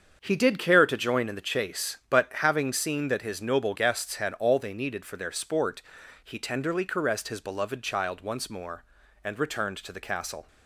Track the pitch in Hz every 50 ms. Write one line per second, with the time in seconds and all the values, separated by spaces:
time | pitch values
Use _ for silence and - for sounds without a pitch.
0 | _ _ - _ - - 180 160 247 262 214 - - 170 180 180 156 - 131 110
1 | - 120 123 127 120 110 101 98 - - - 127 110 87 87 - - - - -
2 | _ _ 135 127 123 - - - 151 156 151 151 139 131 123 - - 160 151 147
3 | 147 139 127 107 - 113 98 92 104 117 131 139 117 104 98 - 110 120 117 -
4 | - - - - 107 98 90 - 110 117 131 139 127 104 98 107 131 139 113 98
5 | 90 - - 90 92 85 - - - _ 156 160 135 92 85 - _ - - -
6 | - - - - _ - - 113 - - 127 131 135 160 170 180 190 185 - 185
7 | 156 123 107 104 - - 117 98 _ 98 95 101 101 104 127 123 117 - - 98
8 | 95 92 92 90 92 104 113 127 - - 107 95 87 85 85 - _ _ _ _
9 | - _ _ _ _ 104 104 110 151 151 - - 107 101 95 - - - 90 92
10 | - - 101 87 90 - - 78 - - _ _ _